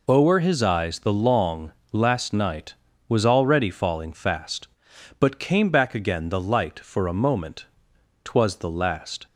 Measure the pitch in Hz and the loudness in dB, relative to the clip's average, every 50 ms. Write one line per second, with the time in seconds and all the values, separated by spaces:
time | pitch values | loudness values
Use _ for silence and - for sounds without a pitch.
0 | _ - 127 139 147 165 185 190 160 180 180 135 113 98 87 85 82 85 82 - | _ 4 4 6 6 4 4 2 2 0 0 2 2 2 2 0 -2 -4 -6 -4
1 | _ 113 104 104 110 123 127 113 95 85 82 80 78 78 _ _ _ _ - 107 | _ 0 0 2 2 2 4 4 2 0 -2 -6 -10 -14 _ _ _ _ -2 0
2 | 113 120 123 123 - - - 104 104 92 78 76 - - - _ _ _ _ _ | 0 0 0 -2 -4 -4 -2 -2 -2 -2 -4 -8 -12 -16 -20 _ _ _ _ _
3 | _ _ 117 110 101 117 123 131 135 131 151 147 120 92 - - 101 90 82 80 | _ _ 0 2 4 4 4 4 4 2 2 2 0 -2 -4 -2 -2 -2 -2 -4
4 | 80 80 78 - - 95 85 76 - - - - - _ _ _ _ _ - - | -8 -10 -12 -6 -4 -4 -4 -4 -6 -12 -12 -12 -12 _ _ _ _ _ -20 -20
5 | - - - _ 143 135 - _ - - 175 202 214 190 151 139 131 - - 117 | -20 -20 -2 _ 0 0 0 _ -6 -2 0 2 2 2 2 2 0 0 -4 -4
6 | 95 101 90 82 80 82 95 95 90 98 117 113 90 78 - - - - - 107 | -2 -2 -2 -2 -4 -4 -4 -4 -2 0 0 -2 -2 -4 -10 -16 -20 -6 -4 -2
7 | 95 87 87 95 120 143 135 101 80 76 - - - _ _ _ _ _ _ _ | -2 -2 -2 0 0 0 0 -2 -6 -8 -14 -18 -20 _ _ _ _ _ _ _
8 | _ _ _ _ _ - - 123 113 101 - - - 85 82 85 90 90 80 78 | _ _ _ _ _ 0 2 2 2 2 0 -6 -8 -6 -4 -2 -2 -2 -2 -4
9 | - - - - - _ _ | -10 -14 -14 -14 -14 _ _